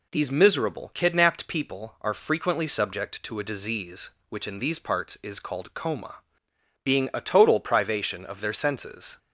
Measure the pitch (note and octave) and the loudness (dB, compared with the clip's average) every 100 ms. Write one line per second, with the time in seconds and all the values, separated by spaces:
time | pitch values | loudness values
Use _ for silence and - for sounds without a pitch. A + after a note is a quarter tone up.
0 | _ C#3+ C#3 C#3 G3+ D3 G#2+ D#2+ - - | _ -2 0 6 6 6 -2 -2 -12 -2
1 | F3 E3+ E3+ - - D#3+ - F#2+ G#2+ _ | 0 4 4 2 -6 -4 -4 -8 -12 _
2 | G#2+ G#2 - E3 F#3 D#3 D#3 - G#2 F#2 | -4 -4 -2 -2 0 0 0 0 0 -2
3 | G#2 - - G#2+ G2+ G#2 G2+ A2+ F2 F2+ | -6 -8 -8 -6 -4 -6 -4 -6 -6 -10
4 | - _ _ G#2+ - G2 C3 E3 - F#2 | -10 _ _ -8 -6 -4 -4 -4 -2 -2
5 | F2 - G#2+ G2+ - F#2 F#2 - E3 C#3 | -2 -8 -8 -8 -6 -8 -8 -6 -4 -4
6 | - - _ _ _ _ _ _ - C3+ | -8 -16 _ _ _ _ _ _ 2 2
7 | C3 - - F#3+ G#3+ G#2+ - A2+ G2+ G#2+ | 2 -2 4 8 8 6 4 2 2 -2
8 | F#2+ F2+ F2+ G2 G#2 G#2+ D3 C3+ - - | -2 -6 -10 -6 -4 0 -2 -2 -8 -12
9 | - - _ | -16 -16 _